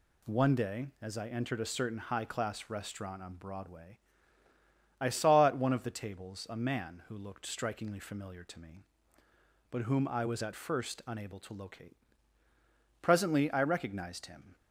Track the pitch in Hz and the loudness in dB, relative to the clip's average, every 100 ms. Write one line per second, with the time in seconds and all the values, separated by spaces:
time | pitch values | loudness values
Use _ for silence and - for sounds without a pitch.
0 | _ _ - 110 139 127 101 107 139 _ | _ _ -4 4 6 4 2 -2 -8 _
1 | 110 107 110 120 120 117 110 - 123 113 | -8 -6 -4 -4 -2 -2 -2 -2 -2 -2
2 | - 120 110 - 110 101 - 107 - - | -2 -2 -2 -2 -2 -4 -6 -6 -6 -8
3 | 98 95 92 90 98 95 92 85 85 120 | -8 -8 -10 -12 -10 -10 -10 -14 -18 -20
4 | _ _ _ _ _ _ _ _ _ _ | _ _ _ _ _ _ _ _ _ _
5 | 127 - 160 151 147 131 131 127 117 - | 0 4 8 10 10 6 2 2 0 -6
6 | 110 92 92 98 - 113 123 131 82 85 | -8 -8 -12 -12 -8 -2 -2 -2 -6 -10
7 | - 107 101 95 - - 117 104 110 98 | -12 -12 -10 -10 -10 -4 -4 -4 -8 -8
8 | - 104 98 90 85 87 85 87 - _ | -8 -8 -8 -12 -16 -16 -16 -18 -20 _
9 | _ _ _ _ _ _ _ 127 110 135 | _ _ _ _ _ _ _ -4 2 2
10 | 139 123 117 117 107 - - 147 - - | 2 0 0 -2 -4 -6 -4 -2 -2 -8
11 | - 110 101 95 - 101 95 - 90 _ | -8 -8 -8 -12 -12 -12 -12 -14 -20 _
12 | _ _ _ _ _ _ _ _ _ _ | _ _ _ _ _ _ _ _ _ _
13 | - 175 185 151 151 139 139 175 104 98 | 6 6 8 4 4 2 2 0 -2 -6
14 | 87 87 - 85 87 - _ | -6 -10 -14 -16 -20 -20 _